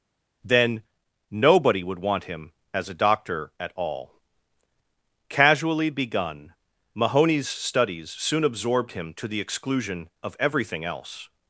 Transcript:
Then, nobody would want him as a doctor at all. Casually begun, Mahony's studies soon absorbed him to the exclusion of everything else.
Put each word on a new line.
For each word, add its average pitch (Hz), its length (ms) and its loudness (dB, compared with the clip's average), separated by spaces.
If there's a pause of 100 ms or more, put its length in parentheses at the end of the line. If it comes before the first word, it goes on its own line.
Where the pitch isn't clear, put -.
(420)
Then, 117 400 4 (460)
nobody 120 540 4
would 87 160 -6
want 98 260 -2
him 78 260 -12 (220)
as 95 160 -4
a 95 40 -10
doctor 90 640 0
at 87 160 -6
all. 73 360 -6 (1160)
Casually 156 600 4
begun, 95 640 -4 (400)
Mahony's 139 540 2
studies 90 640 -2
soon - 320 -2
absorbed 120 480 0
him 82 240 -8
to - 120 -10
the 107 120 -4
exclusion 101 680 -6 (120)
of 104 180 -8
everything 123 440 -2
else. - 460 -10 (200)